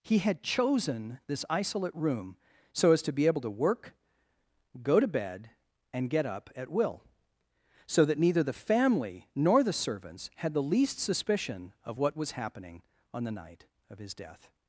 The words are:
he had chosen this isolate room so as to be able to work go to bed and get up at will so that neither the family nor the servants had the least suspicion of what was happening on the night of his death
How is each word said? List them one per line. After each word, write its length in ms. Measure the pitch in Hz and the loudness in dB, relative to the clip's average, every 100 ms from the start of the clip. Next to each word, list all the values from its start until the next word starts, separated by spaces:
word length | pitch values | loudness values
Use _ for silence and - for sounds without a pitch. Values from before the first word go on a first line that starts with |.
he 180 | - 220 | 4 2
had 240 | 202 175 | 2 -2
chosen 760 | - - 254 277 165 113 110 123 - | -2 0 2 2 0 -4 -8 -10 -6
this 180 | 143 - | -6 -2
isolate 460 | 165 196 202 180 | -2 -2 -4 -4
room 420 | 165 156 117 92 98 _ _ _ | -2 -2 -2 -6 -14 _ _ _
so 180 | - 175 | 2 6
as 100 | 160 | 6
to 100 | - | 2
be 140 | 139 151 | 2 2
able 140 | 156 | 2
to 80 | 117 | -4
work 440 | 104 156 233 - _ _ _ _ _ _ _ _ 127 | -2 0 -2 -8 _ _ _ _ _ _ _ _ -8
go 180 | 120 170 | 4 4
to 80 | 254 | 4
bed 440 | 143 98 92 113 _ _ _ _ | -2 -4 -10 -16 _ _ _ _
and 160 | 127 127 | -4 -2
get 160 | 156 | -2
up 240 | 135 98 - | -2 -6 -10
at 140 | - 127 | -14 -6
will 340 | 175 185 87 _ _ _ _ _ _ _ _ | -2 -2 -4 _ _ _ _ _ _ _ _
so 200 | - - | 0 4
that 120 | 147 147 | 4 4
neither 260 | 170 170 | 4 4
the 100 | 135 | 0
family 760 | - - 220 262 202 107 90 _ | -4 0 2 4 2 -2 -10 _
nor 280 | 139 160 247 | 0 4 6
the 100 | 233 | 4
servants 560 | - - 104 85 82 - | -2 -4 -4 -8 -14 -16
had 180 | - 165 | -6 -2
the 100 | 151 | -2
least 360 | 139 220 269 - | 2 2 2 -2
suspicion 760 | - 180 - 208 - 98 90 _ | -4 -2 0 -2 -2 -8 -10 _
of 160 | - 117 | -12 -2
what 180 | 143 151 | -2 -2
was 160 | 151 | -8
happening 500 | - 110 113 90 85 _ _ _ | -6 -8 -8 -14 -16 _ _ _
on 120 | 120 | -6
the 80 | 117 | -6
night 340 | 104 80 82 - _ _ | -6 -12 -20 -20 _ _
of 80 | 107 | -16
his 160 | 101 | -14
death 380 | - 87 78 - _ | -14 -14 -18 -20 _